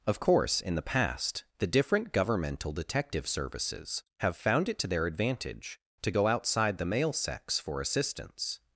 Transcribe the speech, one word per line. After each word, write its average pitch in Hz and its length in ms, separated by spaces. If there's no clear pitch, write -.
Of 104 120
course, 135 420
in 90 140
the 80 60
past, - 600
the 98 80
different 202 440
governmental 87 600
detective 82 560
services - 760
have 90 160
found 131 320
it 220 120
to - 80
their 85 180
advantage 85 760
to 110 100
go 104 200
outside 110 500
the 87 60
male 127 300
sex - 460
for 69 220
assistance. - 760